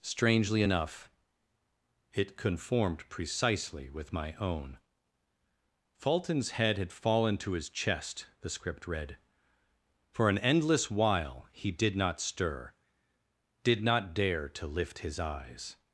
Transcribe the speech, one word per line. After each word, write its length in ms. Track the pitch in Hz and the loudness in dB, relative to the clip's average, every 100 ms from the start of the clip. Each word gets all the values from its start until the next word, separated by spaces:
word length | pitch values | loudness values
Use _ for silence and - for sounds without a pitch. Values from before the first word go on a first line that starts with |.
Strangely 600 | - - 117 113 101 107 | -8 2 4 6 4 4
enough, 500 | 101 90 78 - - _ _ _ _ _ _ _ _ _ _ | 4 2 0 -8 -20 _ _ _ _ _ _ _ _ _ _
it 240 | - 98 - | -2 -2 -2
conformed 720 | 104 87 - 123 98 82 - | -2 -2 -2 0 2 -2 -10
precisely 800 | - 82 - 123 101 - 76 67 | -8 -6 0 0 0 -4 -10 -10
with 260 | 73 76 | -12 -6
my 200 | 85 78 | -6 -6
own. 440 | - 98 82 67 67 _ _ _ _ _ _ _ _ _ _ _ _ | -4 -4 -4 -6 -16 _ _ _ _ _ _ _ _ _ _ _ _
"Fulton's 540 | 135 170 180 156 117 | 0 2 2 0 0
head 260 | - 110 98 | 2 2 2
had 140 | 90 | -2
fallen 460 | - 113 113 113 101 | -2 2 4 4 0
to 140 | - | -2
his 160 | 90 - | -4 -4
chest," 580 | - - 82 - - - _ | -4 -2 -2 -4 -12 -16 _
the 80 | 82 | -10
script 380 | - 90 78 - | -6 -6 -8 -6
read. 300 | 80 73 - _ _ _ _ _ _ _ _ _ | -6 -6 -12 _ _ _ _ _ _ _ _ _
"For 180 | - 110 | 2 2
an 80 | 98 | 4
endless 540 | 123 160 151 151 - | 4 4 4 2 2
while 560 | 104 110 92 73 65 - | 2 4 2 -2 -10 -18
he 200 | - 104 | -6 -6
did 240 | 85 110 | 0 0
not 240 | 95 92 85 | 2 0 0
stir, 520 | - - 87 67 64 _ _ _ _ _ _ _ _ _ | -8 -2 -2 -2 -12 _ _ _ _ _ _ _ _ _
did 200 | 123 113 | 2 2
not 300 | 113 117 95 | 2 2 0
dare 360 | 85 98 82 73 | 0 2 0 -4
to 180 | - 78 | -8 -6
lift 320 | 82 85 - | -2 -4 -4
his 200 | 80 73 | -8 -4
eyes. 580 | 80 71 64 60 - - _ | -6 -6 -12 -14 -16 -16 _